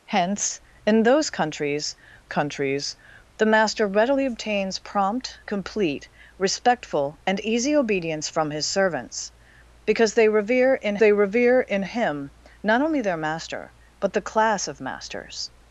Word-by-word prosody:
Hence 200 0 0 0.3
in 220 +1 +5
those 285 +6 +4
countries 150 -1 -3 0.3
countries 140 -1 -3 0.4
the 220 - +3
master 220 -1 +4
readily 235 +7 +3
obtains 210 -6 -3
prompt, 205 +6 -3
complete, 200 - -4 0.3
respectful, 190 - 0
and 190 +2 0
easy 240 +7 0
obedience 180 - 0
from 155 -3 -2
his 150 -1 -2
servants, 190 - -2 0.5
because 215 0 +3
they 225 -2 +6
revere 250 +5 +3
in 205 -4 -3
they 210 0 +6
revere 240 +5 +4
in 200 -4 -2
him 160 - -3 0.3
not 220 +4 +3
only 305 -2 +1
their 195 -6 -1
master 155 0 -6 0.3
but 200 -2 -1
the 210 - 0
class 220 -2 +1
of 145 -3 -11
masters. 130 - -9
205 Hz, 135 wpm, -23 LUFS, 160-225 Hz, 0.5 s, they